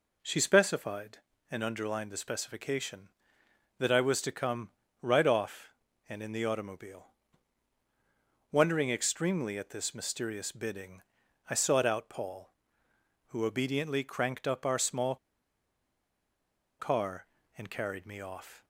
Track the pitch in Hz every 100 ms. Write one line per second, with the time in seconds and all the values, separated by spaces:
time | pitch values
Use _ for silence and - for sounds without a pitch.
0 | _ _ - 151 - 196 190 - 113 101
1 | 107 - _ _ _ 123 110 110 107 107
2 | 104 98 - 117 - 113 - 139 - 98
3 | 101 _ _ _ _ _ _ _ 127 123
4 | 131 131 - - 127 120 110 _ _ _
5 | 120 127 156 113 95 - - _ _ _
6 | - 104 107 110 113 107 101 95 101 95
7 | - _ _ _ _ _ _ _ _ _
8 | _ _ _ _ _ 147 160 160 135 120
9 | - - 165 185 113 101 98 107 - 113
10 | - - 117 104 - 117 113 98 92 92
11 | _ _ _ _ - 123 - 135 123 110
12 | - - 98 95 95 _ _ _ _ _
13 | _ _ _ 117 110 107 131 139 156 139
14 | 135 - 127 127 143 127 135 131 - 131
15 | 127 131 _ _ _ _ _ _ _ _
16 | _ _ _ _ _ _ _ _ - 127
17 | 98 92 - _ _ - 104 - 104 98
18 | 95 101 95 92 - -